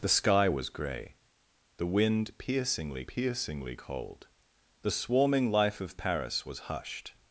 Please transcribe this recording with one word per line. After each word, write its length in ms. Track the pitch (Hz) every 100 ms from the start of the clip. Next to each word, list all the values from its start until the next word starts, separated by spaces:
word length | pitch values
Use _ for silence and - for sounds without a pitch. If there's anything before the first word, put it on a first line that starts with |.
The 180 | 98 -
sky 300 | 110 101 98
was 200 | 69 64
gray, 440 | - 71 62 52 - _ _ _ _ _ -
the 80 |
wind 500 | 87 98 110 110 107 -
piercingly 640 | - 131 127 - 76 67 64
piercingly 680 | - 127 120 - 73 64 62
cold. 520 | - 65 53 50 - _ _ _ _ _
The 80 | 107
swarming 600 | - - 123 139 139 123
life 300 | 104 104 -
of 160 | 92 -
Paris 480 | 98 82 62 - -
was 140 | 67
hushed. 520 | - 69 - - - _ _